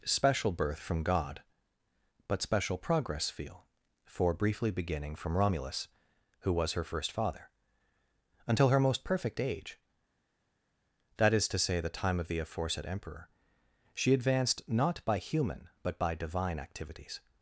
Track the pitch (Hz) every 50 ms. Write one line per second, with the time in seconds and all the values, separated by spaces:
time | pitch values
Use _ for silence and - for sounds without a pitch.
0 | - - - - - 139 131 - - 107 87 - 80 73 73 - - - 90 82
1 | 78 85 90 85 73 71 69 - - _ _ _ _ _ _ _ _ _ _ _
2 | _ _ _ _ _ - 98 95 - - 110 101 - - 95 87 - - 165 160
3 | 123 - - 76 - - - - - - - - _ _ _ _ _ _ _ _
4 | _ - - - 92 87 85 - 104 107 107 - 120 110 90 92 87 85 80 73
5 | 73 76 76 - - 80 82 92 101 101 92 73 65 67 - - - - _ _
6 | _ _ _ _ _ _ _ _ - 95 87 82 82 80 - 90 80 - - 80
7 | 76 - - 113 113 95 - - - - _ _ _ _ _ _ _ _ _ _
8 | _ _ _ _ _ _ _ _ - - 117 117 139 127 135 135 135 135 123 -
9 | _ - 190 180 - 220 - - 131 135 101 - - - - _ _ _ _ _
10 | _ _ _ _ _ _ _ _ _ _ _ _ _ _ _ _ _ _ _ _
11 | _ _ _ - 110 107 110 107 - - - 92 - - 90 87 80 82 - -
12 | - 95 92 87 82 - 82 82 80 - - - 82 78 - 76 - - 92 95
13 | - - - 80 87 _ _ _ _ _ _ _ _ _ _ _ _ _ _ -
14 | - 131 135 131 117 135 131 131 127 117 - - - - 120 113 135 175 175 -
15 | _ - 107 95 - - - 156 143 95 65 - - - _ _ _ 90 85 _
16 | 90 82 85 80 82 80 82 90 92 92 85 76 65 - _ - 82 76 - -
17 | - - - - _ _ _ _